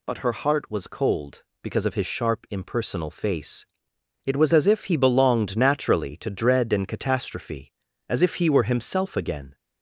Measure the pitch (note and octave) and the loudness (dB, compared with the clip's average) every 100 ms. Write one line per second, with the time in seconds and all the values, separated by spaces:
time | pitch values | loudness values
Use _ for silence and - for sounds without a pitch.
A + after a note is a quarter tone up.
0 | - A#2+ B2 A2+ D3 D3+ - G#2 - - | -8 -4 -4 -2 0 0 -2 -6 -6 -2
1 | C3+ F2 C#2+ - _ _ G#2+ A2+ G2 G#2 | 0 0 -4 -16 _ _ -4 -2 0 -2
2 | F#2 - A2+ A2+ _ G2 F#2 F#2+ - F2 | -4 -2 -2 -2 _ -8 -4 -4 -4 -4
3 | D#2 - G#2 E2+ - - - _ _ _ | -6 -4 -4 -2 -4 -6 -8 _ _ _
4 | _ _ - C3+ D3+ D#3 D#3 G#3+ - D#3 | _ _ -4 2 4 4 4 0 0 2
5 | C3 B2+ C3 A#2+ G2+ G2 C3 C#3+ - F2+ | 4 6 4 4 0 2 2 2 2 2
6 | D2 D2+ G#2+ G2 A#2 B2+ A#2 G2+ F#2+ G#2+ | 0 -6 -8 0 2 2 2 0 0 -4
7 | C3+ C3 - - - C#2+ C2+ _ _ _ | -2 -2 -4 -10 -10 -12 -12 _ _ _
8 | - B2 E3+ - E3+ C#3 G#2+ B2 - F#3 | -6 0 0 0 2 2 2 0 0 -2
9 | F#3+ - E2+ D2+ C2+ - _ _ | -2 -4 -4 -6 -10 -18 _ _